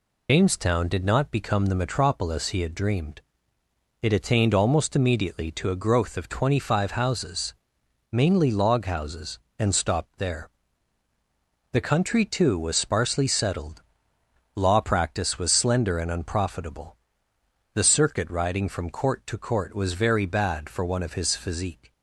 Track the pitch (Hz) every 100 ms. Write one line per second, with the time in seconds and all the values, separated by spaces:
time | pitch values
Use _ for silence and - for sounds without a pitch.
0 | _ _ - 143 190 - 90 85 87 95
1 | 92 120 151 110 - 104 98 92 87 -
2 | 139 - 85 78 - 95 85 80 101 98
3 | 76 - _ _ _ _ _ _ _ _
4 | 113 101 - 120 113 101 107 151 - 151
5 | 123 120 92 - 80 - 101 92 107 120
6 | 98 - - - 135 143 - 107 101 -
7 | 123 120 - 87 - - _ _ _ _
8 | _ 113 151 196 147 101 101 120 92 82
9 | 76 80 80 - _ - 104 - - 85
10 | - _ 95 78 - _ _ _ _ _
11 | _ _ _ _ _ _ _ 123 - 151
12 | 185 233 208 - 165 90 80 - - 104
13 | 123 - 135 - 107 85 78 - _ _
14 | _ _ _ _ _ - 95 107 - 95
15 | 82 - 92 - 87 - 123 120 110 85
16 | 85 87 82 107 95 - 82 71 76 _
17 | _ _ _ _ _ _ _ 110 95 -
18 | 151 - 82 85 87 95 95 - 87 -
19 | 131 127 - 110 - 113 87 104 95 87
20 | 117 110 95 104 101 78 76 - 90 92
21 | 85 - 82 - - 85 92 - _ _